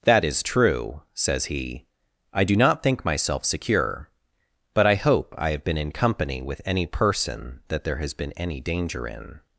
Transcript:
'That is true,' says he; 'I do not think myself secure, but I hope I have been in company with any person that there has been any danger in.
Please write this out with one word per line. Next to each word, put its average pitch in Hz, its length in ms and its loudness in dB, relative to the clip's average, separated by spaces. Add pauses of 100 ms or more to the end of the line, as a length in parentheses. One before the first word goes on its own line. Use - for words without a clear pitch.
'That 113 220 6
is 71 160 0
true,' 69 600 2 (120)
says - 320 -2
he; 64 400 -6 (480)
'I 98 120 2
do 98 100 4
not 143 260 4
think 131 240 0
myself 73 400 -2
secure, 80 640 -2 (640)
but 104 140 6
I 104 80 6
hope 101 420 2
I 80 140 -2
have 73 120 -4
been 82 140 0
in 76 140 -4
company 73 500 0
with 69 240 -6
any 92 200 0
person 62 840 -2
that 73 160 -4
there 73 140 -2
has 73 160 -4
been 71 220 -6
any 85 240 -4
danger 82 460 -4
in. 57 340 -12 (200)